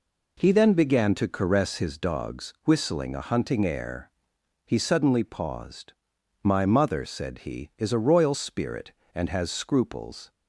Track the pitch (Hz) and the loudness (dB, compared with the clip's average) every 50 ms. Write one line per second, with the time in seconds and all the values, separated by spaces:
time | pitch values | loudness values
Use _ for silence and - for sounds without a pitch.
0 | _ _ _ _ _ _ _ - - 185 185 214 220 220 196 165 160 139 139 120 | _ _ _ _ _ _ _ 2 2 4 6 6 6 6 6 4 4 4 4 4
1 | 107 104 98 - 113 95 - - 98 87 98 101 95 - - - 95 80 73 76 | 4 2 2 0 -2 -4 -2 -2 0 2 4 2 2 0 -2 -4 -4 -4 -4 -4
2 | - 87 82 67 57 55 - - - - _ _ _ 151 156 151 - - 87 73 | -4 -2 -2 -2 -6 -8 -10 -12 -14 -16 _ _ _ 2 2 2 2 -4 -4 -4
3 | 67 65 67 67 - - 127 120 110 - 143 104 101 87 73 64 60 60 62 62 | -4 -6 -6 -8 -4 -2 -2 -2 0 0 0 0 0 0 -2 -4 -6 -8 -10 -12
4 | - _ _ _ _ _ _ _ _ _ _ _ _ _ 120 113 - - 175 165 | -14 _ _ _ _ _ _ _ _ _ _ _ _ _ -2 0 2 0 0 2
5 | - 139 127 120 107 _ - - 87 76 64 58 58 65 - - - - _ _ | 4 4 2 2 0 _ -6 -6 -6 -6 -6 -8 -12 -14 -18 -20 -20 -20 _ _
6 | _ _ _ _ _ _ _ _ - 98 98 98 95 95 110 135 151 - - 71 | _ _ _ _ _ _ _ _ 0 2 2 4 4 4 4 4 2 2 -2 -6
7 | 62 - - - 73 67 64 62 - 71 62 64 73 - _ _ 110 101 120 117 | -6 -8 -10 -10 -10 -10 -10 -12 -12 -10 -10 -10 -12 -14 _ _ -4 -2 -2 0
8 | 107 131 165 175 160 139 143 - - - _ - 73 62 58 - - - _ _ | 2 4 4 4 4 2 0 -4 -8 -8 _ -6 -6 -4 -6 -10 -12 -16 _ _
9 | _ _ _ 85 90 85 90 92 87 85 - - - - 143 135 110 - - 58 | _ _ _ -4 -4 -2 -2 -4 -4 -4 -6 -8 -4 0 0 0 0 0 -6 -12
10 | 57 58 65 - - _ _ _ _ | -12 -12 -14 -18 -20 _ _ _ _